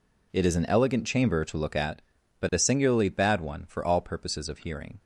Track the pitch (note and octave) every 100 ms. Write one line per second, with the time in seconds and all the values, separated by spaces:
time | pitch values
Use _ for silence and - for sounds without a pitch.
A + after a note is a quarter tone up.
0 | _ _ _ F#2+ F2+ E2+ E2 G#2+ C3 D#2
1 | - B2+ B2 E2 D#2 D#2+ D2+ D#2+ D2+ -
2 | _ _ _ _ F#2 F2 - C3+ C3+ A#2+
3 | G2 - G2 G#2 D2+ D#2 E2 - - F2
4 | - E2 - - D2 D2 E2+ D2 - -